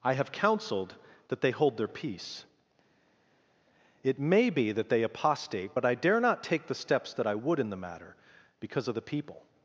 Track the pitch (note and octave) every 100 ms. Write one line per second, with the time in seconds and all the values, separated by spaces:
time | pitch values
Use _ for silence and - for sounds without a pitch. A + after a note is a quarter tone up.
0 | B2 C3 C3+ - G#3 G#3+ - G2+ F#2 -
1 | - - _ C3 C3+ A#2+ D3+ A2+ G#2+ -
2 | D3+ F2+ - - - _ _ _ _ _
3 | _ _ _ _ _ _ _ _ _ _
4 | C3 C3+ D3 G3 B3 D3+ G#2+ G#2+ G#2+ A#2
5 | A2 - D3+ C#3 - G#2 F#2 - B2 B2
6 | E3+ A3+ A#3+ G3 - D#3+ - C3+ - C3+
7 | - - A2 G#2+ C3 E3 A2 F#2+ F2+ E2
8 | E2+ - - - _ _ G#2 C#3+ A#2+ A2
9 | - D3 C#3+ E2 _ _